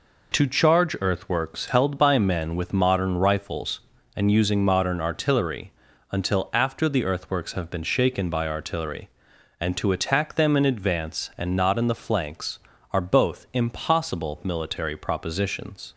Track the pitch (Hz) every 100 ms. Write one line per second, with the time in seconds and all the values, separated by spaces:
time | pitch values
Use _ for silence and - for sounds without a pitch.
0 | _ _ _ - 143 - 156 170 175 -
1 | 95 87 - 87 80 - - 123 143 143
2 | 143 135 95 87 80 85 87 98 92 92
3 | 95 90 95 101 - 78 - - _ _
4 | _ - 101 107 104 101 98 92 92 87
5 | 82 82 - 131 85 65 95 _ _ _
6 | _ 98 92 98 - 117 135 - 156 139
7 | 95 92 - 92 82 - 85 82 80 -
8 | 127 127 92 80 80 78 - 87 78 -
9 | - _ _ _ _ _ 90 90 101 92
10 | - 139 156 - 156 143 139 117 98 85
11 | 80 - - - 87 92 92 104 120 113
12 | - 104 76 76 - - - _ _ 98
13 | 90 131 95 - - 127 120 - - 165
14 | - 87 80 76 92 85 80 - 80 78
15 | - 80 82 85 98 - - 101 -